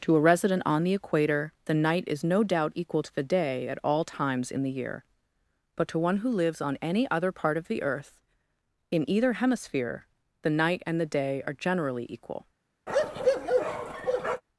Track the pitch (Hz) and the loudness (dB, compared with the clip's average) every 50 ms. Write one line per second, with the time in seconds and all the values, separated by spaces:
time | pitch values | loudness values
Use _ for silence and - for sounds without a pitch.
0 | - - 160 156 147 165 175 175 - 196 185 180 - - 151 151 170 180 196 202 | 4 4 4 6 8 6 6 6 4 0 0 0 2 2 2 2 2 2 0 -2
1 | - - - 156 151 151 147 147 147 156 _ _ _ - 160 156 156 156 165 180 | -2 0 2 2 2 2 0 -2 -2 -6 _ _ _ 0 2 2 4 2 2 0
2 | - - 151 143 - 165 180 202 226 196 185 165 151 160 - 170 175 - - 156 | -2 -4 -4 -2 0 2 2 2 2 2 2 0 0 -2 -2 -6 -6 -2 -2 -4
3 | 147 - _ - 139 131 180 185 165 139 131 127 127 120 135 - - 131 147 156 | -4 -2 _ -6 -2 0 0 0 2 0 -2 -2 -4 -4 -6 -2 0 0 2 2
4 | 165 - - - 151 139 131 127 127 - - 131 135 135 131 131 120 - - - | 0 -2 -4 -2 -2 0 0 -2 -2 -4 -4 -2 -2 -2 -4 -4 -6 -6 -8 -10
5 | _ _ _ _ _ _ _ _ _ _ _ _ _ _ _ - 165 - - 165 | _ _ _ _ _ _ _ _ _ _ _ _ _ _ _ -4 -4 -2 0 0
6 | 165 175 190 202 214 262 240 190 170 165 160 - 147 143 135 - - 160 175 214 | 2 2 2 2 0 0 0 2 2 0 0 -2 -4 -4 -4 -4 -2 0 0 0
7 | 262 - 160 165 170 185 - - - 156 151 165 165 - 226 - - 139 131 143 | 2 2 0 0 0 -2 -2 0 0 0 0 0 -2 -4 -4 -2 0 -2 -2 -4
8 | 143 - - _ _ _ _ _ _ _ _ _ _ _ _ _ _ _ 175 165 | -6 -14 -20 _ _ _ _ _ _ _ _ _ _ _ _ _ _ _ 0 0
9 | 143 - 190 214 240 254 226 180 226 262 247 - - - - 135 123 - - 143 | 2 2 2 2 2 2 2 2 2 0 0 0 -4 -4 -4 -2 -2 -2 -6 -10
10 | - _ _ _ _ _ _ _ - 165 151 151 160 165 180 - - 165 165 165 | -12 _ _ _ _ _ _ _ -2 0 2 4 2 2 2 -2 -2 -4 -2 -2
11 | 170 151 - 143 139 135 139 135 - - 139 - - 180 185 180 156 135 127 120 | -2 0 0 0 0 0 -2 -4 -4 -8 -8 -4 -2 0 0 0 0 -2 -4 -4
12 | 117 - - - - - - - - _ _ _ _ _ _ _ _ - - 554 | -8 -8 -12 -14 -10 -10 -10 -10 -12 _ _ _ _ _ _ _ _ 0 0 0
13 | 605 - - - - 254 277 - 277 320 494 - - - - - - - - - | 0 0 -4 0 2 2 2 2 0 0 0 2 0 0 -6 -8 -10 -12 -12 -6
14 | - 494 494 494 - - 494 - _ _ _ | -4 -2 -2 -2 -2 -4 -6 -6 _ _ _